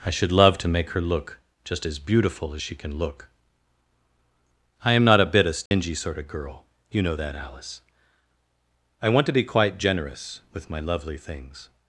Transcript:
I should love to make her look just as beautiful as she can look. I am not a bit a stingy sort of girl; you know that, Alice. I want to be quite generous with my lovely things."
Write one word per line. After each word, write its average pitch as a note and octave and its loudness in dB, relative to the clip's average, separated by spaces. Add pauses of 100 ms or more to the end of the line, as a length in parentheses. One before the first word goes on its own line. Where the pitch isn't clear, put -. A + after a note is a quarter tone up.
I F#2+ 0
should F2 0
love F#2+ 8
to - -4
make E2+ 0
her F2+ -4
look E2+ -6 (240)
just - -8
as D#2 -8
beautiful E2+ 0
as D2+ -10
she - -10
can D2+ -10
look. - -8 (1500)
I A#2+ 2
am A#2+ 4
not A2 8
a G2 6
bit F#2 4
a E2 -2
stingy E2+ -2
sort D#2+ -8
of D2 -12
girl; C#2+ -12 (260)
you G#2+ 0
know E2+ 0
that, D2+ -6
Alice. C#2 -16 (1200)
I A2 2
want C3 4
to D#3 -2
be C3 2
quite G#2 2
generous F2 -4 (120)
with - -14
my D#2+ -6
lovely D#2 -4
things." C#2 -14 (200)